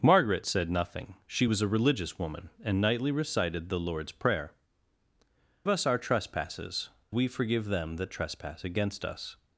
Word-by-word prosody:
Margaret - - +7
said 85 0 +1
nothing. 90 +2 -2
She 125 - +3
was 110 -4 +4
a 105 - +3
religious 115 +7 +2
woman, 80 -4 -6
and 100 -2 +1
nightly 120 +6 +3
recited 90 - 0
the 90 -2 -1
Lord's 80 -3 -4
Prayer - - 0 1.2
;Us 200 -4 +3
our 125 - +4
trespasses, - - -2 0.2
we 125 +4 +2
forgive 115 -3 0
them 85 -5 -2
that 95 +1 -5
trespass - - -6
against 100 +2 -2
us." - - -6
100 Hz, 150 wpm, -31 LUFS, 85-120 Hz, 1.2 s, Margaret